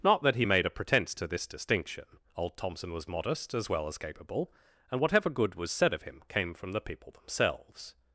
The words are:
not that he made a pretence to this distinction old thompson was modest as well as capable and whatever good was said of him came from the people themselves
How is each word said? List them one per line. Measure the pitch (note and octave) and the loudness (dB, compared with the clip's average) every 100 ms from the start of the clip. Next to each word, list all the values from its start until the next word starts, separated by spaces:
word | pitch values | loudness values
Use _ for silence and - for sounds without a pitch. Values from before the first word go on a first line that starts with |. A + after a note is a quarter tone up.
not | F#3+ G#3+ | 6 6
that | C#3+ | 4
he | A#2 | 4
made | A2 F#2+ | 6 6
a | F2 | 4
pretence | - G2+ C3+ E2+ | -2 2 2 2
to | - | -6
this | E2+ F2 - | -4 -4 -6
distinction | - - G#2 D#2+ - - - _ - | -12 0 0 0 -12 -14 -20 _ -6
old | F2 - | -6 -4
thompson | F#2+ E2 F2+ | -6 -6 -8
was | E2+ D#2+ | -8 -6
modest | E2+ G2+ D#3+ - | -4 -2 -4 -4
as | B2 G#2 | -4 0
well | E2+ D2+ | -2 -2
as | - | -6
capable | D#2 - - A#2 F3+ _ _ _ _ | -10 -12 -6 -4 -4 _ _ _ _
and | B2+ | 0
whatever | D#3 G#3 F#3+ | 2 2 2
good | B2+ G#2 F2 | 0 0 0
was | E2+ | -6
said | - F3 | 2 2
of | D2+ | 0
him | - C#2+ - | -8 -18 -4
came | G#2 F2 | -2 -2
from | E2 F#2 | -6 -6
the | G#2 | -6
people | - - - | -6 -12 -12
themselves | - - - G#2 - - - - _ _ | -20 -12 0 0 0 -16 -18 -18 _ _